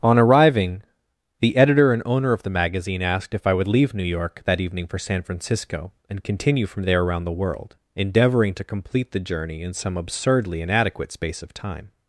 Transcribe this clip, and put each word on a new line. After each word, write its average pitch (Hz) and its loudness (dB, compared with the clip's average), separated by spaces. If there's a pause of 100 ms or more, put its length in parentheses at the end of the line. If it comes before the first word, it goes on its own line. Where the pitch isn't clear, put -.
On 117 6
arriving, 117 4 (600)
the 117 2
editor 147 6
and 117 0
owner 131 0
of 110 -2
the 98 -6
magazine 90 -2
asked 92 -2
if 104 -4
I 98 4
would 95 0
leave 127 2
New 98 -4
York 87 -4
that 92 0
evening 90 -6
for 95 -8
San 92 -4
Francisco 90 -6 (160)
and 98 -10
continue 120 -2
from 98 -8
there 90 2
around 87 -2
the 85 -4
world, 90 -6 (200)
endeavoring 107 2
to 95 -10
complete 117 -6
the 98 -4
journey 80 -6
in 90 -8
some 92 -6
absurdly 87 -2
inadequate 104 -2
space - -8
of - -18
time. 92 -12 (160)